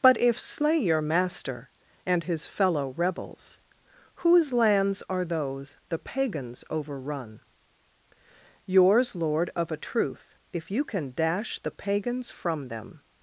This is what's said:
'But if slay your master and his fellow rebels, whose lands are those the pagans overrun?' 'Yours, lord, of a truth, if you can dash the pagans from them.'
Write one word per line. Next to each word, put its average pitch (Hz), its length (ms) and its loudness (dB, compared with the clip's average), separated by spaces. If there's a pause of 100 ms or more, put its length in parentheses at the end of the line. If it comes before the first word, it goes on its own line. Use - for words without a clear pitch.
'But 254 160 6
if 233 220 2
slay 311 400 0
your 165 220 2
master 151 680 -2 (360)
and 175 180 0
his 165 240 -4
fellow 156 440 0
rebels, 160 680 -4 (560)
whose 330 380 4
lands 202 560 2
are 185 160 -2
those 139 520 -4 (120)
the 165 100 -2
pagans 160 720 -4
overrun?' 139 720 -6 (1200)
'Yours, 190 520 6
lord, 165 400 0
of 165 160 -2
a 151 40 -2
truth, - 600 -4 (160)
if 165 180 -6
you 254 140 -2
can 143 300 -4
dash 170 460 -2
the 151 120 -4
pagans 240 580 -4
from 151 360 -4
them.' 107 340 -10 (220)